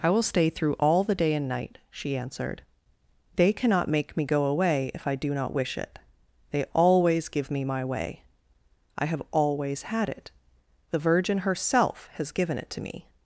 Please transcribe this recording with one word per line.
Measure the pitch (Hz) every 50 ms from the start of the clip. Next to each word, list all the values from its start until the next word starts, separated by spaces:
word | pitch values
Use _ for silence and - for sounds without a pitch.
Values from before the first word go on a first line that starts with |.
| -
"I | 165
will | 190 226 226
stay | - - 185 165 160
through | - - 160 151 139
all | - 143 151 165 180 202
the | 208 202
day | 180 170 156 151
and | 147 143
night," | 131 127 123 123 - - - _ _
she | - - - 143 139
answered. | 127 120 123 - - 131 127 - - - _ _ _ _ _ _ _ _ _ _ _ _ _ _
"They | - 175 190 208
cannot | - - 233 202 180 -
make | - 156 151 147 - -
me | 165 151
go | 139 147 147 143
away | 139 143 160 190 180 151 139 135 131 -
if | - -
I | 147 139
do | 135 - 143 143
not | 139 131 - -
wish | 143 127 - -
it. | - - - - - _ _ _ _ _ _ _ _ _ _
They | - 143 139 - -
always | 160 170 180 185 185 175 170 165 165 160 -
give | - 147 135 -
me | 143 139 135
my | 135 135 131 131
way. | 131 131 - 82 - - - _ _ _ _ _ _ _ _ _ _ _ _ _ _ _
I | - 143
have | 156 165 143 - _
always | - 156 151 147 147 143 143 139 139 - -
had | - 220 226 214 180
it | - - _ - _ _ _ _ _ _ _ _ _ _ _ _
the | - 156
Virgin | 147 165 165 180 180 - 202 196
herself | 180 196 185 - - - - 247 214 - - - - - -
has | - 151 151
given | - - 139 165 143
it | 120 - _
to | - -
me." | - - - - - _ _ _ _